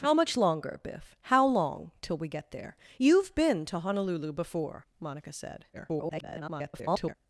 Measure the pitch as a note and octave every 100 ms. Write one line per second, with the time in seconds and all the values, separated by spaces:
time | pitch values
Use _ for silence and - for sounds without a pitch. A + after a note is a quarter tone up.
0 | C#4 D#4 E4 - F#3+ D#3+ - - - -
1 | - _ - C4 C4+ A#3 D3 - E3 _
2 | - D#3+ D#3+ D3+ - - - _ - -
3 | C4 F#4 F#4+ - D#4+ F#3+ D#3 F3 F3+ G3+
4 | G3 E3+ D3+ D3+ E3 F3 D3+ - _ _
5 | D#3 C#3+ - - - - - - - D#3
6 | B3 B3+ - - D#3 D#3 D3 - - F3
7 | E3 -